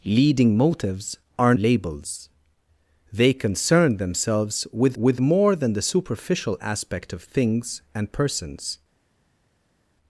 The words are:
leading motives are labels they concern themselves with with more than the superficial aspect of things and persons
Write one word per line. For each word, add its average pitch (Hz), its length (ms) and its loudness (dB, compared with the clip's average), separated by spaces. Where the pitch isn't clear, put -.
leading 120 520 4
motives 107 600 -2
are 120 200 4
labels 95 720 -2
they 123 200 4
concern 131 640 2
themselves 107 760 -4
with 123 260 0
with 127 260 2
more 190 340 4
than 127 200 0
the 104 80 -2
superficial - 760 -4
aspect - 540 -8
of 87 100 -10
things 117 600 -2
and 104 160 -6
persons - 680 -6